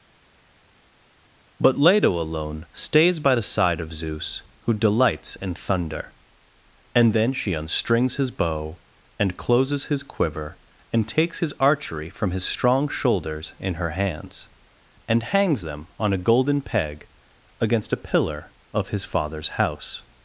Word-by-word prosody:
But 130 - +4
Leto 165 - +5
alone 80 0 -5
stays 165 +3 +4
by 140 -3 +4
the 120 -4 +2
side 90 -6 +3
of 80 0 -6
Zeus 80 -1 -4 0.2
who 115 - +1
delights 110 +3 +2
in 95 -2 -5
thunder; 85 -2 -4 0.8
and 120 -2 +6
then 115 +4 +2
she 105 -7 -2
unstrings 115 +11 +1
his 135 -3 0
bow, 80 -4 -3 0.4
and 95 -3 0
closes 135 +6 +1
his 145 -3 -1
quiver, 80 - -4 0.4
and 115 -2 +2
takes 160 +9 +1
his 160 -4 0
archery 135 - +1
from 100 +3 -3
his 90 0 0
strong 130 +4 +2
shoulders 80 - -1
in 95 -1 -3
her 85 0 -3
hands 90 -1 -4 0.6
and 115 0 +2
hangs 170 - +2
them 75 +1 -9
on 105 -2 +1
a 90 -2 -2
golden 130 +5 +3
peg 75 - -3 0.5
against - - 0
a - - -1
pillar - - -1 0.2
of - - -2
his - - -1
father's 75 0 -3
house. - - -2
105 Hz, 140 wpm, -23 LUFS, 80-130 Hz, 0.8 s, and